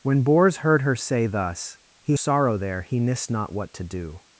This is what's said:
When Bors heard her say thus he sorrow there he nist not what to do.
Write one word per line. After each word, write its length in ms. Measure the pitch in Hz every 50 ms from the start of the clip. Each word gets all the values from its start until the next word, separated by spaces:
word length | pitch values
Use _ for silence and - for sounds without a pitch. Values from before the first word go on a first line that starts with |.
| -
When 200 | 135 139 139 127
Bors 340 | 143 151 165 185 190 175
heard 240 | - - 160 156 147
her 140 | 135 143 127
say 320 | 117 - - 135 120 113
thus 500 | 107 101 104 92 87 90 - - - - _ _ _ _ _
he 160 | _ - 147
sorrow 420 | 139 - 151 143 143 143 123 110
there 260 | 98 98 95 92 92
he 180 | 92 - 127 120
nist 280 | 120 123 127 123 - -
not 240 | 117 107 107 -
what 220 | 87 101 98 - -
to 80 | -
do. 380 | 90 85 - 90 85 80 76 92 _ _ _